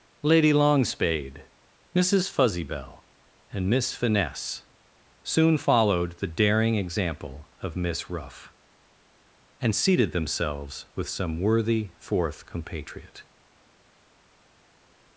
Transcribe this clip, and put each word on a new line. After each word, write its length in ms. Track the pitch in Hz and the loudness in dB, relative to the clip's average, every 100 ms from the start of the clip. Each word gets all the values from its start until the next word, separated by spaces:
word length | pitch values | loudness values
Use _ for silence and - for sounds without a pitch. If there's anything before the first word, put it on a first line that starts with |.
| _ _ | _ _
Lady 280 | 151 165 156 | 2 4 6
Longspade, 880 | 147 147 143 117 - 87 80 69 69 - _ _ _ _ | 4 4 4 2 0 0 0 -4 -14 -20 _ _ _ _
Missus 340 | 180 180 196 - | 0 2 0 0
Fuzzybell, 760 | - 123 90 73 73 67 - _ _ _ _ _ | 2 2 0 -6 -6 -8 -18 _ _ _ _ _
and 160 | 104 92 | -4 0
Miss 240 | 123 - | 0 -2
Finesse 680 | - 120 107 80 - - - _ _ _ _ _ _ | -2 0 2 0 -6 -10 -12 _ _ _ _ _ _
soon 380 | - - 160 160 | -2 2 4 2
followed 640 | - 123 107 90 87 87 | 4 4 4 2 0 -4
the 80 | 90 | -6
daring 480 | 82 104 110 113 | 2 4 4 2
example 760 | 110 90 104 90 76 69 71 - _ | 2 0 -2 -2 -4 -10 -12 -16 _
of 140 | 92 | -6
Miss 340 | 85 87 82 - | -2 -2 -2 -6
Ruff, 440 | 87 67 - - _ _ _ _ _ _ _ _ _ _ _ | -8 -8 -16 -20 _ _ _ _ _ _ _ _ _ _ _
and 160 | 123 | -2
seated 380 | - - 175 98 | 0 2 2 2
themselves 720 | 85 78 - 80 73 71 - - | 0 -2 -2 -4 -4 -8 -12 -10
with 140 | - 85 | -8 -6
some 320 | - 87 80 | -4 -4 0
worthy 500 | 98 113 107 113 98 - | 2 2 2 -2 -4 -12
fourth 480 | - 98 80 76 | -2 0 0 -4
compatriot. 800 | - 85 82 80 73 - 73 - - _ _ _ _ _ _ _ _ _ _ _ _ _ _ _ _ _ _ | -10 -10 -8 -10 -10 -14 -16 -20 -20 _ _ _ _ _ _ _ _ _ _ _ _ _ _ _ _ _ _